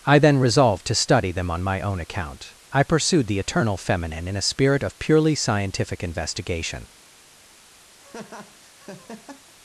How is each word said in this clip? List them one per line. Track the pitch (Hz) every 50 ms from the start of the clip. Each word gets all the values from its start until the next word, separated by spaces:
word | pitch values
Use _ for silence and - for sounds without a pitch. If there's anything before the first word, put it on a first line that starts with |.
| -
I | 139 143
then | 147 147 151 143 135
resolved | 131 123 107 147 135 117 98 85 -
to | - 113
study | - - - 151 120 95 92
them | 85 92 90 87
on | 82 85
my | 92 98 95 95
own | - 101 98 90
account. | 80 - - 95 82 71 - - - - - - - - -
I | 135
pursued | 143 - 170 147 - - 190 165 -
the | 95 104
Eternal | 95 95 - - 139 123 110 98
Feminine | - - - 107 90 85 82 80 80 87
in | 92 98
a | 101
spirit | - - - - 135 139 139 135
of | - 92 -
purely | - - - 156 156 156 160 151
scientific | - - - 107 101 98 95 - - 107 - - - -
investigation. | 87 82 87 78 - - - 92 - 87 82 78 - - 64 57 - - - - - - - - - - - - - - - - - - - - - - - - - - - - - - - - - - - - - - - - - 190 185 - - 220 220 - - 277 269 - - - -